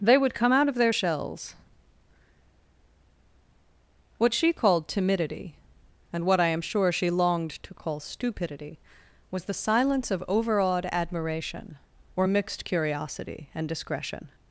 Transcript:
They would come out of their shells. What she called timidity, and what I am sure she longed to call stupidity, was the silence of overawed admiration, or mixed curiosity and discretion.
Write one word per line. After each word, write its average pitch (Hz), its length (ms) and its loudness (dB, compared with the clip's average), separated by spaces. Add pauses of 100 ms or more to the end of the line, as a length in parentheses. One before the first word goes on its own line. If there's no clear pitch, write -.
They 240 140 8
would 269 160 2
come 240 180 2
out 277 160 4
of 277 80 0
their 233 180 2
shells. - 640 -4 (2500)
What 233 160 4
she 330 200 2
called 175 340 2
timidity, 185 680 -2 (580)
and 170 120 -4
what 185 140 4
I 175 80 4
am 165 140 0
sure 185 320 2
she 175 180 0
longed 175 540 0
to - 100 -18
call 151 240 -6
stupidity, 151 800 -6 (500)
was 185 160 -6
the 202 80 -4
silence 254 580 2
of 175 180 -2
overawed 196 640 2
admiration, 165 840 -4 (360)
or 190 140 2
mixed 202 360 0
curiosity 151 920 -4
and 160 120 -2
discretion. - 640 -8 (220)